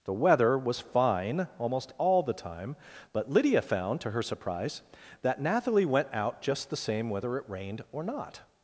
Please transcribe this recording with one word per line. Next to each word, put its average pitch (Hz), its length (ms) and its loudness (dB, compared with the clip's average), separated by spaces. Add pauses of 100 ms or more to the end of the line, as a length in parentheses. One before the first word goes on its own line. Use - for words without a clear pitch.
The 98 80 -2
weather 131 440 6
was 123 220 0
fine 123 680 2 (120)
almost 127 400 -4
all 180 240 4
the 123 100 -2
time, 90 440 -8 (360)
but 107 180 -2
Lydia 208 320 4
found, 98 400 -2
to 113 100 -4
her 113 100 -2
surprise, 98 600 -6 (400)
that 127 180 0
Nathalie 202 460 2
went 139 260 2
out 110 300 -2
just - 280 -4
the 113 80 -6
same 113 320 -2
whether 117 280 -2
it 131 120 -10
rained 98 340 -8 (100)
or 147 100 -6
not. 208 380 -8 (220)